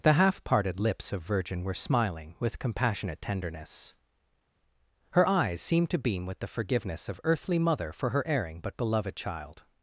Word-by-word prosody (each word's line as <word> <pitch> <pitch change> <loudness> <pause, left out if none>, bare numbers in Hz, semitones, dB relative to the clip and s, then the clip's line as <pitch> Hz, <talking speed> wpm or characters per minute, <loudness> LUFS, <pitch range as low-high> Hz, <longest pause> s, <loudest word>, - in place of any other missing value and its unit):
The 155 - +8
half 190 +5 +4
parted 95 -3 +1
lips 110 0 +1
of 95 - -3
Virgin 95 0 -2
were 95 0 -3
smiling 90 - +1
with 115 -1 -2
compassionate 110 - -1
tenderness; 90 -6 -4 1.2
her 180 0 +6
eyes 175 - +2
seemed 170 0 +4
to - - +1
beam 95 -9 -2
with 95 - -8
the - - -5
forgiveness - - -2
of - - -7
earthly 165 +2 +2
mother 165 - +1
for 125 +7 -2
her 140 +3 0
erring 100 - -1
but - - -7
beloved 110 -4 -1
child. 80 -6 -7
105 Hz, 170 wpm, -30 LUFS, 90-140 Hz, 1.2 s, The